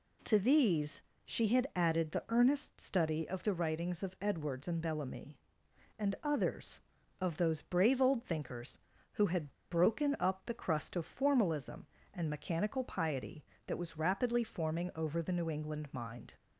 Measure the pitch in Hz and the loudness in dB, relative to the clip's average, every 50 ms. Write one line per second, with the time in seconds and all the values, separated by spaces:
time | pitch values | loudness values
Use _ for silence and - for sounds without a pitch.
0 | _ _ _ _ - - 226 208 185 240 285 311 269 208 170 151 147 147 - - | _ _ _ _ 0 2 2 4 6 6 6 6 6 4 2 2 0 -4 -6 -12
1 | _ _ _ _ _ - - - 226 196 226 254 247 - _ 180 175 165 156 165 | _ _ _ _ _ -6 0 0 2 4 4 2 2 0 _ 2 2 2 2 2
2 | 165 156 - 185 - - 226 240 240 254 285 285 - - _ - - - - 185 | 0 0 -2 -4 -4 0 4 6 6 6 4 2 -4 -10 _ -12 -12 0 2 2
3 | 160 156 156 156 - - 185 180 - 214 185 165 170 160 160 156 170 180 180 - | 2 2 0 -2 -2 -4 -4 -2 -2 -2 0 0 0 0 0 -2 -2 -4 -2 -4
4 | 196 180 - _ 202 208 196 165 147 147 131 131 - 180 170 165 156 170 156 151 | -6 -8 -6 _ -2 -2 -2 0 -2 -4 -4 -4 -4 -4 -4 -2 -2 -2 -2 -2
5 | 143 131 139 - - - 147 _ _ _ _ _ _ _ _ _ - - _ - | -4 -4 -6 -8 -10 -12 -16 _ _ _ _ _ _ _ _ _ -20 -20 _ -2
6 | 214 196 202 - - 294 294 233 196 143 - - - - - - _ _ _ _ | -2 -2 -2 -2 -2 -2 0 2 2 0 0 -4 -8 -10 -10 -10 _ _ _ _
7 | _ _ _ _ 185 180 156 - 175 165 160 - - _ 180 175 190 240 269 240 | _ _ _ _ -2 -2 0 2 2 2 2 -2 -4 _ 2 4 4 4 4 4
8 | 262 254 277 233 - - 170 156 143 - 131 120 120 - - - _ _ _ _ | 4 4 4 2 0 -2 -4 -4 -2 -6 -8 -8 -8 -10 -14 -16 _ _ _ _
9 | _ _ _ - 208 170 175 175 151 143 _ _ _ _ 175 170 175 214 226 - | _ _ _ 0 2 2 2 -2 -2 -4 _ _ _ _ 2 4 4 4 4 2
10 | 302 285 285 - 180 185 190 - _ - 240 - - - 160 151 - - - 175 | 0 0 0 2 0 0 0 -2 _ -8 -8 -6 -2 0 0 0 -2 -4 -6 -6
11 | 156 - - - 269 285 285 254 208 170 160 147 - - 127 113 - _ _ _ | -6 -6 -4 0 2 2 4 4 2 2 0 -2 -4 -6 -10 -12 -14 _ _ _
12 | - _ - 180 165 151 147 - - - 170 165 196 208 - 262 254 - - - | -20 _ -6 -4 -2 -2 -2 -4 -4 -4 -2 0 0 -2 -2 -4 -4 -4 -4 -2
13 | 165 160 147 131 - 107 - 156 - _ - _ _ - - - 175 - - 151 | -2 0 -2 -4 -4 -8 -10 -12 -16 _ -20 _ _ -6 -4 -4 -4 -6 -4 -2
14 | 156 175 196 - 247 226 233 240 226 - - - 160 156 160 170 180 180 - 160 | 0 0 2 2 0 0 2 0 0 -2 -4 -2 -2 0 0 0 -2 -4 -2 -2
15 | 160 151 147 170 160 - 175 175 170 165 156 151 151 151 156 151 151 143 - 127 | -2 0 0 -2 0 0 0 0 0 -2 -2 -2 -4 -4 -4 -6 -6 -6 -6 -6
16 | 117 110 117 123 - - - _ _ _ _ | -6 -6 -8 -10 -12 -14 -18 _ _ _ _